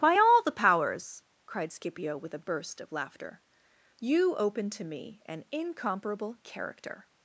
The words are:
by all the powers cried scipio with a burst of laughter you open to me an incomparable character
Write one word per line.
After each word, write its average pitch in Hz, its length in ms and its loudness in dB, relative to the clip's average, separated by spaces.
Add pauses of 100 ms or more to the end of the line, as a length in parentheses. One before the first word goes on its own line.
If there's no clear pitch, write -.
by 330 160 6
all 453 260 8
the - 180 -2
powers 170 640 2 (220)
cried 160 280 -6
scipio 151 460 -6
with 156 180 -10
a 160 100 -14
burst - 340 -6
of - 120 -14
laughter - 500 -10 (580)
you 330 380 2
open 208 340 -2
to - 120 -10
me 160 400 -12
an 160 280 -12
incomparable 220 920 -6
character - 640 -12 (160)